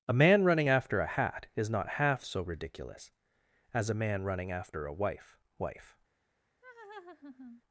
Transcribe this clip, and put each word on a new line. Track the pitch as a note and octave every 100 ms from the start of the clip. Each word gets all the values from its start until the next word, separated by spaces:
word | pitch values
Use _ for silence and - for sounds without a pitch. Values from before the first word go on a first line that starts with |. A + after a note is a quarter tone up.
| -
A |
man | A#2+ D#3+ G#3
running | F#3 D#3+ D3
after | C3 - G#2
a | E2
hat | - A2+ - - -
is | G#2+
not | A2 - -
half | D3 C3
so | - F#2+
ridiculous | F2+ D#2 D#2 - B1+ - - _ _ _ _ _ _
as | A#2+ A2
a | G#2+
man | A2 G2
running | F#2+ F#2 F#2
after | F2+ - D#2 D2
a |
wife | D2+ G2+ - - _ _ _
wife. | F2 - - _ _ _ _ _ _ _ B4+ A#4 G4+ G#4 F4 E4+ C#4+ B3+ B3+ A#3 _